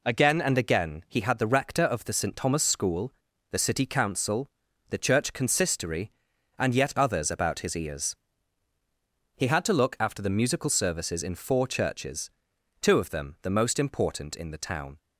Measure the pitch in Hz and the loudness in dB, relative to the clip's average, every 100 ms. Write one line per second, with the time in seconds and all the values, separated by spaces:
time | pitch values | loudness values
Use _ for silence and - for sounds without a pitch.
0 | 123 117 147 160 139 131 120 113 82 78 | -2 4 4 6 2 2 4 2 2 -6
1 | - 123 104 117 110 135 - - 170 117 | -4 -4 0 0 2 2 0 0 0 0
2 | - - 101 - 135 147 - - 98 85 | -4 -4 -4 -2 0 2 0 0 0 -2
3 | 123 _ _ _ _ 98 - 113 131 139 | -6 _ _ _ _ -4 -2 0 0 0
4 | 107 92 - 107 143 _ _ _ _ 104 | 0 -2 -2 -2 -4 _ _ _ _ -4
5 | - 135 - - 127 - 185 - 85 80 | 2 2 2 -4 -2 2 0 0 -4 -4
6 | 110 _ _ _ _ - 131 123 139 - | -6 _ _ _ _ -2 0 2 2 2
7 | 135 90 76 80 85 76 87 85 76 71 | 2 2 -2 0 -2 -2 -6 -4 -6 -6
8 | - - _ _ _ _ _ _ _ _ | -8 -8 _ _ _ _ _ _ _ _
9 | _ _ _ _ 131 160 - 175 127 - | _ _ _ _ 2 2 2 4 2 2
10 | 110 - 98 98 120 165 147 - 92 82 | -2 0 0 2 0 0 -2 0 0 -2
11 | - 85 90 87 - 127 127 - 90 - | -4 -4 -6 -8 0 0 0 -2 -2 -4
12 | 67 65 - _ _ _ _ _ - 170 | -10 -8 -12 _ _ _ _ _ 4 4
13 | 92 78 71 - 92 101 117 - 143 - | 2 -6 -6 -8 -2 0 2 0 -2 0
14 | 87 - 76 - 82 76 - 82 69 76 | -2 -2 -10 -10 -10 -10 -8 -8 -8 -16
15 | _ | _